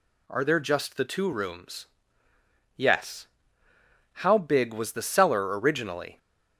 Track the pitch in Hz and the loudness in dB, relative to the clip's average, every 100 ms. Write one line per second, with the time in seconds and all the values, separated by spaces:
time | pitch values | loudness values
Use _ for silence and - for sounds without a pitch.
0 | _ _ _ 123 139 165 135 143 - - | _ _ _ -2 2 0 2 -2 -2 -6
1 | 131 - 196 120 95 87 - - - _ | -4 -2 -4 -2 -6 -8 -14 -18 -18 _
2 | _ _ _ _ _ _ _ - 127 95 | _ _ _ _ _ _ _ 0 2 2
3 | - - - _ _ _ _ _ _ _ | 0 -16 -18 _ _ _ _ _ _ _
4 | _ - 175 214 156 143 117 110 110 117 | _ -4 2 2 4 2 2 -4 -6 -6
5 | - - 190 107 98 101 127 143 110 87 | 0 4 4 4 0 0 0 0 -6 -8
6 | 85 - _ _ _ | -12 -16 _ _ _